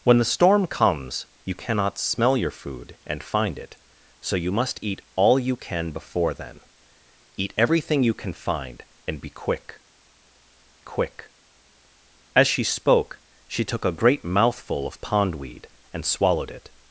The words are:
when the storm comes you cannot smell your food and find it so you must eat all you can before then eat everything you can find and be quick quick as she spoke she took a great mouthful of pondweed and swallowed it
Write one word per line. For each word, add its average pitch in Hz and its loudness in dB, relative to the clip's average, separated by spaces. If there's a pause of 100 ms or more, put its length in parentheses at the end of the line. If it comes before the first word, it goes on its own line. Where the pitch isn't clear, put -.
when 120 8
the 120 4
storm 190 4
comes 76 -2 (180)
you 92 -4
cannot 101 -2
smell 123 0
your 87 0
food 65 -12
and 76 -6
find 107 -2
it - -14 (420)
so - -2
you 87 0
must 117 -2
eat 101 -6 (140)
all 110 6
you 127 -2
can 85 -6
before 80 -2
then 60 -14 (760)
eat 98 -6
everything 143 2
you 117 4
can 95 -6
find 67 -6 (240)
and 78 -6
be 73 -12
quick - -6 (1000)
quick - -6 (1040)
as 135 6
she - -2
spoke - 0 (280)
she - -4
took - -4
a 95 2
great 117 2
mouthful 87 0
of - -10
pondweed 78 -2 (260)
and 85 -6
swallowed 87 0
it - -16 (220)